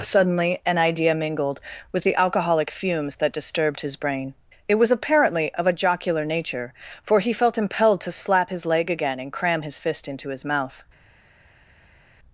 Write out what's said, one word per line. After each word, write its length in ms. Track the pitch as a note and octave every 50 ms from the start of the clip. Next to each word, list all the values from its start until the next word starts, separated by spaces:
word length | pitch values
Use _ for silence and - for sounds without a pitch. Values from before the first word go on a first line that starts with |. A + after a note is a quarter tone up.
| -
Suddenly 560 | - - G3+ F#3 F#3 F3 F3 E3+ F3 F3+ - _
an 140 | F3 F3 E3+
idea 340 | E3 E3 E3+ E3 D#3+ E3 D#3+
mingled 480 | D#3+ D#3 D#3 D#3 D3 C#3+ C#3 C#3 - - - - - - -
with 100 | - F#3
the 140 | - E3+ -
alcoholic 560 | - F#3 F#3 - G3+ E3 F3 E3+ D#3 D#3 -
fumes 460 | - - - F#3 F3 D#3+ D3 C#3+ -
that 160 | - D#3 C#3+ -
disturbed 480 | D3+ - - - E3+ D#3 D3+ D3 -
his 160 | - C#3+ C#3
brain. 380 | - - C#3+ C#3 C3+ C3+ C3+ C3+ _ _ _ _ _ _
It 80 | - G#3
was 160 | G#3+ A#3 G#3+
apparently 600 | B3 A#3 - - D4+ D4+ C#4 G3 E3 E3 D#3 D3 -
of 100 | - F3
a 60 | F#3
jocular 520 | F3+ - F#3+ F3+ F3+ E3+ - F#3 E3 D#3 D3+
nature, 480 | D3+ D#3 E3 E3 - - B2 A#2+ B2 _ - - - - -
for 160 | _ - G#3+
he 160 | G#3 F#3+ A#3+ G#3+
felt 240 | - A#3+ A#3 -
impelled 420 | A#3 G#3+ F#3+ - - A3 A3 G3+ F3
to 100 | - F3+
slap 400 | - - - - G3 F#3 F3+ -
his 160 | F#3 F3 E3
leg 240 | E3 D#3+ E3 E3+ E3+
again 280 | F3 D#3 D3+ C#3 C3 B2+
and 140 | C3 C#3
cram 300 | - - F3+ F3 E3+ D#3+
his 160 | D3+ D3+ - -
fist 280 | - E3 D3+ - -
into 220 | D3 C#3 C3+ - C#3+
his 160 | C3+ C3 -
mouth. 400 | C#3+ D3 C#3+ C3+ C3 - - - _ _ _ _ _ _ _ _ _ _ _ _ _ _ _ _ _ _ _ _ _ _ _ _ _ _ _ - -